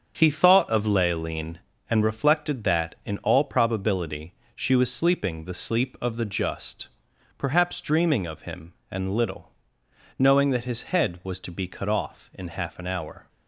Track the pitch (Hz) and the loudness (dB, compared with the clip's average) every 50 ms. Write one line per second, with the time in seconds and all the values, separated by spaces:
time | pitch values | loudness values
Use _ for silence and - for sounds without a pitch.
0 | _ _ _ - 165 156 147 - - 180 185 196 - - 113 107 104 107 101 95 | _ _ _ 2 2 2 4 4 6 6 6 6 4 2 0 0 2 2 2 2
1 | 90 87 85 82 80 82 80 80 78 80 85 - _ _ _ _ _ _ 117 110 | 2 2 0 -2 -2 -4 -4 -4 -6 -6 -8 -10 _ _ _ _ _ _ 2 2
2 | 104 110 107 - - 147 160 - - - 143 123 101 101 87 85 82 82 - _ | 2 2 0 2 2 2 2 2 -2 -6 -6 -2 0 0 2 2 0 -4 -8 _
3 | _ - 101 - - 107 117 135 147 - - 131 117 113 117 104 95 110 98 92 | _ -6 -6 -2 0 2 2 2 2 0 2 0 2 2 0 0 0 0 0 0
4 | 85 78 78 73 78 80 _ _ _ _ _ - - - 135 123 123 120 - - | -2 -4 -6 -8 -10 -12 _ _ _ _ _ -10 0 2 4 4 4 2 0 0
5 | 165 170 180 175 - 92 80 82 80 87 87 - - - 117 117 127 - - - | 2 2 2 2 -2 -4 -4 -4 -6 -6 -6 -6 -2 -2 0 0 -2 -2 -4 -4
6 | - 123 110 117 117 104 - - 98 82 76 - - - - - - - _ _ | -4 -4 -2 -2 -4 -4 -2 -2 -2 -2 -4 -6 -10 -14 -12 -12 -14 -16 _ _
7 | _ _ _ _ _ _ _ _ - 131 139 175 175 175 - - - - 151 165 | _ _ _ _ _ _ _ _ -4 0 2 0 0 0 -4 -10 -2 0 2 2
8 | 175 170 147 107 87 82 80 - - 87 82 82 82 85 _ _ _ _ - 98 | 4 2 2 0 0 -4 -8 -8 -8 -10 -10 -10 -12 -16 _ _ _ _ -4 -2
9 | 95 95 98 117 117 95 87 - - _ _ _ _ _ _ _ _ _ _ _ | -2 0 0 0 0 -2 -2 -12 -16 _ _ _ _ _ _ _ _ _ _ _
10 | _ - _ - 131 135 139 139 139 143 131 120 - 123 120 - - - - 180 | _ -20 _ 2 4 4 6 4 4 2 0 0 -2 -4 -6 -6 -4 -2 0 2
11 | 135 98 85 90 _ 95 90 - - - 85 98 92 90 - - 98 101 107 101 | 2 0 -2 -6 _ -6 -6 -6 -6 -8 -6 -6 -6 -6 -4 -4 -2 0 0 0
12 | 76 - - - - - - - 92 85 - - 87 80 - - 87 90 92 90 | -2 -4 -10 -18 -20 -20 -12 -10 -10 -8 -4 -4 -6 -6 -6 -8 -4 -4 -2 -2
13 | 80 76 - - - _ _ _ _ | -4 -6 -10 -14 -20 _ _ _ _